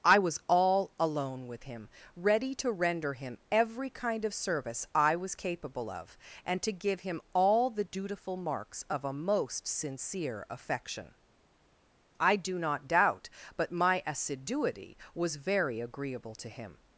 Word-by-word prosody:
I 190 - +11
was 175 -6 +2
all 185 +2 +5
alone 140 -5 -1
with 120 -1 -11
him, 115 -5 -12 0.3
ready 215 +9 +2
to 255 -2 0
render 170 -7 0
him 130 -2 -10
every 230 +5 +2
kind 230 -3 -3
of 215 - -2
service 120 - -2
I 155 +1 +6
was 185 +2 -4
capable 150 - -5
of, - - -11 0.3
and 180 +1 -2
to 220 - +1
give 195 -1 -2
him 180 -4 -5
all 205 +7 +6
the 210 -4 -2
dutiful 195 -1 -6
marks 155 -6 -5
of 145 -2 -4
a 140 - -2
most 170 +10 -1
sincere 135 - -3
affection. - - -6 1.0
I 190 - +7
do 185 -2 -3
not 145 -4 -2
doubt - - +4 0.3
but - - -1
my 180 +1 +3
assiduity 150 - -3 0.2
was 170 -3 -1
very 145 - +1
agreeable 120 -1 -7
to 115 - -10
him. 105 - -14
175 Hz, 150 wpm, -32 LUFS, 140-195 Hz, 1.0 s, I